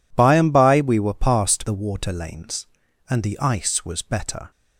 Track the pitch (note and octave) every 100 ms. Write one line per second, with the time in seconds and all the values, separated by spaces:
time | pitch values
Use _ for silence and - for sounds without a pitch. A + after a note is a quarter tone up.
0 | _ - B2 D#3+ E3 C#3+ C3 C#3+ C#3+ A2+
1 | G2+ G2 C3 A#2+ G2 - - G2 G#2 G2
2 | - F2 E2 D#2+ - - - _ _ _
3 | _ B2 G#2 - C#3+ A2+ - - - E2
4 | - A2 - - - _ _